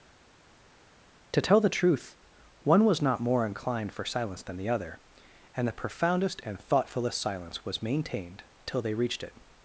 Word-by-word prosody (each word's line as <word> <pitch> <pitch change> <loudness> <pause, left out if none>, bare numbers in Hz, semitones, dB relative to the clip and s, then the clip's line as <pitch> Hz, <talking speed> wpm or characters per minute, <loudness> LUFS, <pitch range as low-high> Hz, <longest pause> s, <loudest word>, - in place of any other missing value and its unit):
To - - +4
tell 210 +3 +7
the 205 - +5
truth, 180 -6 +1 0.5
one 165 +9 +8
was 195 -9 +4
not 130 -5 +2
more 120 -1 +2
inclined 110 0 -4
for - - -7
silence 115 -7 -4
than 95 - -10
the 95 +4 -6
other, 120 -1 -2 0.6
and 125 - 0
the 115 - -2
profoundest 175 - -1
and 105 -5 -8
thoughtfulest 120 -1 0
silence 90 -5 -5
was 95 +3 -4
maintained 110 - -4 0.2
till 130 -2 -2
they 110 -1 -2
reached 120 +2 -1
it. - - -12
120 Hz, 160 wpm, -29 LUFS, 105-150 Hz, 0.6 s, one